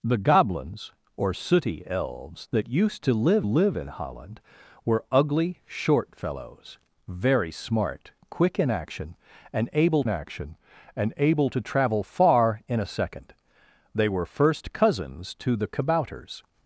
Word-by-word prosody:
The 120 Hz, +1 st, +2 dB
goblins, 100 Hz, -, +2 dB, 0.2 s
or 100 Hz, -1 st, -1 dB
sooty 145 Hz, -, 0 dB
elves, 60 Hz, -, -7 dB
that 110 Hz, -, 0 dB
used 195 Hz, -, 0 dB
to 130 Hz, -, +3 dB
live 175 Hz, -, +3 dB
live 190 Hz, +5 st, +2 dB
in 70 Hz, -, -6 dB
Holland, 70 Hz, -, -11 dB, 0.5 s
were 115 Hz, -1 st, +1 dB
ugly, 150 Hz, +6 st, +2 dB
short -, -, 0 dB
fellows, -, -, -10 dB, 0.3 s
very 95 Hz, 0 st, +1 dB
smart, 105 Hz, +2 st, -4 dB, 0.2 s
quick -, -, +1 dB
in -, -, +2 dB
action 85 Hz, -, -6 dB, 0.3 s
and 110 Hz, +2 st, -1 dB
able 155 Hz, -3 st, +3 dB
action 80 Hz, -4 st, -6 dB, 0.4 s
and 105 Hz, +2 st, -2 dB
able 145 Hz, -2 st, +3 dB
to 130 Hz, -, -2 dB
travel 115 Hz, -3 st, +1 dB
far 115 Hz, -, +4 dB
in 120 Hz, -3 st, -1 dB
a 100 Hz, -, -3 dB
second. -, -, -6 dB, 0.6 s
They 110 Hz, 0 st, +3 dB
were 90 Hz, -3 st, -2 dB
first 150 Hz, -, +1 dB
cousins 90 Hz, -, 0 dB
to 125 Hz, -, -1 dB
the 105 Hz, -1 st, -2 dB
kabouters. 160 Hz, 0 st, -3 dB
120 Hz, 140 wpm, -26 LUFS, 100-150 Hz, 0.6 s, far